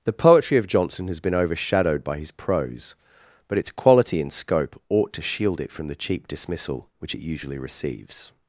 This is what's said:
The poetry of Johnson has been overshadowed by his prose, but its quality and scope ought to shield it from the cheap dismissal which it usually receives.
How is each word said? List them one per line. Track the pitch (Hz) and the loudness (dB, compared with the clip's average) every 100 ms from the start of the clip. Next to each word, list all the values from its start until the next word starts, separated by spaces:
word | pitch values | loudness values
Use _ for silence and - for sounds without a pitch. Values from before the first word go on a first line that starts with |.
The | - | -4
poetry | - 165 170 - 135 | 6 8 8 6 0
of | |
Johnson | 98 101 87 - 92 | 2 0 0 -4 -6
has | 82 | -4
been | 92 | -2
overshadowed | 90 87 82 - 98 85 73 | 0 0 -2 0 2 2 0
by | 71 73 | -4 -8
his | 78 | -8
prose, | - - 87 64 60 - - _ _ _ _ _ | -8 -2 -2 -2 -8 -14 -16 _ _ _ _ _
but | 101 | -4
its | - | -4
quality | - 131 127 117 82 | 2 6 6 6 -2
and | 71 | -4
scope | - - 85 69 - _ | -6 0 0 0 -8 _
ought | 104 - | 0 0
to | - | -4
shield | - - 104 87 | -6 -2 -2 -2
it | 71 | -8
from | - 76 | -8 -8
the | |
cheap | 71 - 92 - | -8 -4 -4 -4
dismissal | 76 - 85 - 65 - _ | -8 -6 -6 -4 -6 -10 _
which | - | -10
it | - | -8
usually | 80 76 69 69 | -6 -6 -6 -8
receives. | 65 - 73 57 50 - - _ | -8 -6 -6 -8 -12 -16 -16 _